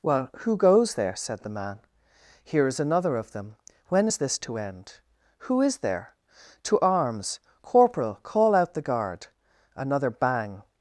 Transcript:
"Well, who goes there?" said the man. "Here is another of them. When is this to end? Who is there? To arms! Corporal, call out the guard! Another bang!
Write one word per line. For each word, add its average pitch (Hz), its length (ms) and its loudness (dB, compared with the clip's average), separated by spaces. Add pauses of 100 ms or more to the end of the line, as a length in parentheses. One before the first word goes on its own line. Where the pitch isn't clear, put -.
"Well, 135 340 0
who 226 200 -2
goes 202 380 4
there?" 95 200 -4
said - 260 -8
the 107 80 -12
man. 101 300 -10 (640)
"Here 143 240 2
is 131 120 -4
another 160 380 0
of 110 140 -8
them. 104 240 -14 (320)
When 196 200 2
is 220 140 -2
this 139 200 -4
to 113 200 -8
end? 95 420 -12 (380)
Who 254 220 -2
is 269 180 0
there? 92 360 -4 (500)
To - 160 2
arms! 143 600 0 (220)
Corporal, 196 600 2
call 214 320 2
out 180 200 2
the 156 80 -6
guard! 110 460 -4 (460)
Another 135 360 -2
bang! 110 520 -4 (180)